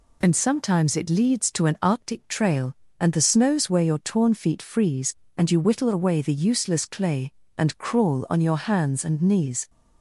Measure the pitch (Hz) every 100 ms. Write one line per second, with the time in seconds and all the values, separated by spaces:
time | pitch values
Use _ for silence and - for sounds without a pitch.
0 | _ _ 185 160 262 294 - 175 156 160
1 | 170 175 247 254 - - 160 151 175 226
2 | - 226 _ - 208 139 131 - - _
3 | 175 160 - 226 254 294 - 180 165 151
4 | - 220 233 214 165 - - - 202 131
5 | 131 - - - 170 170 175 226 247 185
6 | 185 160 143 143 185 240 - 165 - -
7 | 190 139 131 - - - 156 - - 233
8 | 196 131 - 170 165 156 - 202 147 135
9 | 160 151 180 202 139 123 - _ _ _